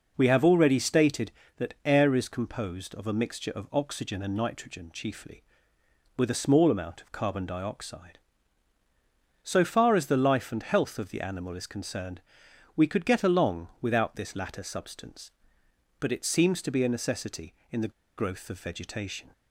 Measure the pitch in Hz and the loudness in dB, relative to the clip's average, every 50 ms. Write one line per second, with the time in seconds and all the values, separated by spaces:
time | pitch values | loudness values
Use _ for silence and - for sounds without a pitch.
0 | _ _ _ - 131 123 131 127 139 170 180 170 165 139 135 123 - - - 160 | _ _ _ 2 4 4 6 6 6 6 8 8 6 6 6 2 0 2 4 4
1 | 156 147 - - 113 - _ _ _ _ _ _ 127 - - _ _ 147 143 143 | 4 4 2 -2 -6 -8 _ _ _ _ _ _ -8 -8 -8 _ _ 4 6 6
2 | 147 143 131 127 117 - - - 117 - - - 110 92 87 92 92 - - - | 6 6 4 2 0 -2 -4 -6 -6 -4 -4 -6 -6 -6 -6 -8 -10 -12 -12 -8
3 | 98 110 104 107 117 - - - - - - 101 101 _ - 143 143 139 - - | -6 -2 0 0 -2 -2 -4 -10 -10 -8 -8 -8 -10 _ -4 -4 -2 -2 -8 -10
4 | 123 - 107 95 98 98 98 104 117 113 - - - - - 95 87 85 _ - | -8 -8 -6 -6 -4 -4 -2 -2 -2 -4 -4 -8 -16 -14 -14 -16 -16 -14 _ -8
5 | - 113 - - - - - - _ _ _ _ _ _ _ _ _ _ _ _ | -8 -8 -8 -8 -18 -18 -20 -20 _ _ _ _ _ _ _ _ _ _ _ _
6 | _ _ _ - 127 101 120 - - 139 139 151 175 156 113 92 82 82 - - | _ _ _ -2 0 0 0 -2 4 6 6 8 8 6 4 2 -4 -8 -12 -16
7 | - _ - - 117 101 95 98 92 90 90 90 95 104 - - - - - - | -18 _ -8 -6 -6 -4 -4 -4 -6 -6 -6 -6 -6 -8 -8 -10 -14 -16 -16 -18
8 | 87 87 _ - _ _ _ _ _ _ _ _ _ _ _ _ _ _ _ _ | -20 -20 _ -20 _ _ _ _ _ _ _ _ _ _ _ _ _ _ _ _
9 | _ _ _ _ _ _ _ _ _ - - 185 175 - - 226 233 240 220 180 | _ _ _ _ _ _ _ _ _ 0 2 2 2 4 4 4 4 6 4 2
10 | 147 - 143 131 131 139 135 123 - - 117 110 - - - 202 143 - - - | 2 2 0 2 4 4 4 2 0 -4 -8 -8 -4 0 0 0 0 0 -4 -10
11 | 104 - - - - 95 95 90 90 92 87 90 - - - 101 95 - - 98 | -10 -8 -6 -6 -6 -6 -6 -8 -8 -8 -10 -10 -12 -10 -10 -10 -10 -8 -8 -8
12 | 92 92 92 - _ _ _ _ - - - _ - _ _ - 156 151 - 196 | -8 -8 -10 -14 _ _ _ _ -20 -20 -20 _ -20 _ _ 2 2 2 2 -2
13 | - - 247 220 - 185 180 180 160 107 87 82 85 - - _ - 117 113 117 | 2 2 2 2 4 2 4 4 4 2 0 -4 -10 -14 -12 _ -2 0 2 2
14 | 110 - _ - 101 - - 98 95 - - - 92 - - 92 - - - - | 0 0 _ -10 -10 -8 -8 -8 -8 -8 -10 -12 -14 -8 -10 -10 -10 -10 -16 -16
15 | - - - - - - _ _ _ _ _ _ _ _ _ _ _ _ _ _ | -16 -18 -16 -18 -20 -20 _ _ _ _ _ _ _ _ _ _ _ _ _ _
16 | - 127 120 - - - - - 170 185 185 - - - 131 131 127 123 120 117 | -4 -4 -4 -4 -4 -2 2 4 4 4 2 0 -4 -2 0 0 2 2 0 -2
17 | - - 120 - - 101 - - 82 82 _ _ _ _ - 117 110 110 _ _ | -2 -4 -4 -4 -6 -10 -10 -10 -12 -14 _ _ _ _ -4 -4 -4 -4 _ _
18 | _ _ _ - 110 92 90 - - - 98 - - 90 - - 92 - - 110 | _ _ _ -4 -4 -4 -4 -8 -10 -12 -12 -8 -8 -10 -8 -8 -12 -10 -8 -8
19 | 101 95 - - - - _ _ _ _ | -8 -8 -10 -12 -14 -18 _ _ _ _